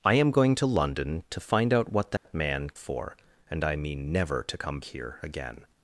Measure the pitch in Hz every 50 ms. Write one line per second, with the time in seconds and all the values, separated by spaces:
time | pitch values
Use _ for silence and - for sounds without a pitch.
0 | _ 98 110 139 147 147 131 139 131 131 131 - 143 131 120 87 73 71 69 71
1 | 69 69 78 82 - _ - - - - 110 107 117 120 123 120 110 - 107 104
2 | 101 - - - _ _ - 80 76 73 69 69 71 73 _ - - - 69 62
3 | - - - _ _ _ _ _ _ _ 85 82 78 78 76 76 73 76 71 69
4 | 69 73 82 92 92 73 71 64 65 - - - - 76 73 69 - - - 67
5 | 60 58 - - - 80 76 71 65 62 57 60 - _ _ _